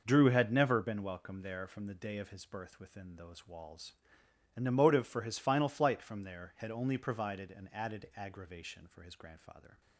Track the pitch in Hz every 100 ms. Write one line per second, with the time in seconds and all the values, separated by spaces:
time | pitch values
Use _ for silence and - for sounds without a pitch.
0 | - 143 135 123 110 127 139 117 104 104
1 | 98 90 - 95 95 92 95 - 101 92
2 | 110 104 98 95 - 98 90 - 95 101
3 | 92 85 85 85 - 85 78 80 - _
4 | _ _ _ _ _ - 127 127 151 143
5 | 117 120 113 - - 143 143 - 143 110
6 | - 104 95 87 90 - 110 113 127 127
7 | - 110 104 98 95 95 95 104 110 107
8 | - - 98 98 90 87 82 - 82 -
9 | 85 - 82 80 - - - _ _